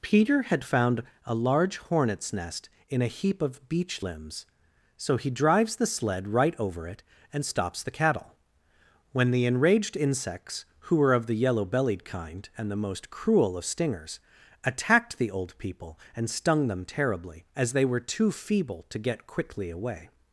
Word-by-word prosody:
Peter 240 +7 +5
had 170 -8 0
found 120 -3 +2 0.2
a 120 - -2
large 140 - +2
hornet's 130 - 0
nest - - -6 0.2
in 130 -2 0
a 120 - +2
heap 195 - -2
of 140 -2 -3
beech 175 - -2
limbs; 80 -4 -9 0.5
so - - +1
he 140 - -3
drives 160 - +4
the 230 0 +1
sled 100 - -2
right 130 +10 +4
over 90 -7 -5
it, 85 - -12 0.3
and 145 0 -3
stops - - -2
the - - -7
cattle; - - 0 0.7
when 125 -2 +3
the 125 0 +3
enraged 165 - +4
insects, 135 -3 -2 0.2
who 175 - +1
were 140 -4 +6
of 120 -2 +3
the 115 - 0
yellow 115 -3 +2
bellied 105 -1 0
kind, 90 +2 -11
and 110 -2 -5
the 100 - -4
most 100 -3 -5
cruel 205 - +3
of 85 - -7
stingers, 115 - -3 0.4
attacked 235 +1 +4
the 115 -5 -1
old 95 -1 -7
people, 85 -4 -10 0.2
and 115 -1 -3
stung 150 +1 +2
them 90 -3 -5
terribly, 90 - -3
as 125 -2 +1
they 135 -1 +4
were 125 -2 +1
too 210 - +1
feeble 180 - -2
to 105 - -7
get 115 -1 -4
quickly 100 -4 -6
away. 90 0 -8
120 Hz, 175 wpm, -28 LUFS, 100-150 Hz, 0.7 s, were